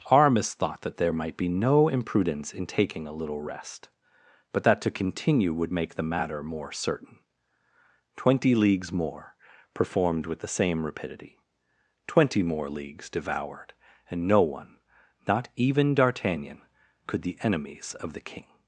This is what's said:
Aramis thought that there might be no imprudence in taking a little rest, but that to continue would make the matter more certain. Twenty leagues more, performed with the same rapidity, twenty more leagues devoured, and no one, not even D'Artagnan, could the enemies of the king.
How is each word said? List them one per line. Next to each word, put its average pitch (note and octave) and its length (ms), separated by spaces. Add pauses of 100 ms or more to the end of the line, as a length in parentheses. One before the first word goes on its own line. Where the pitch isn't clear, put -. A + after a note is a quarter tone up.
Aramis C3+ 440
thought D2+ 280
that - 160
there E2+ 160
might D#2+ 240
be F2+ 120
no C3 380
imprudence G2 640
in G2 120
taking E2+ 400
a D2+ 80
little D2+ 280
rest, - 480 (600)
but - 120
that A2 180
to G#2+ 100
continue G2 640
would E2 200
make E2+ 240
the - 80
matter D2+ 400
more D#2 280
certain. - 480 (960)
Twenty B2+ 400
leagues G2 380
more, D2+ 420 (400)
performed E2+ 520
with D#2+ 140
the E2+ 60
same E2+ 380
rapidity, - 540 (680)
twenty C3+ 360
more D#2 260
leagues D2 420
devoured, D2 600 (380)
and F2 160
no G2+ 140
one, C#2+ 360 (500)
not A2+ 300
even C#3 380
D'Artagnan, F#2 680 (440)
could F2+ 160
the - 180
enemies D2 600
of D#2 120
the - 80
king. - 280 (180)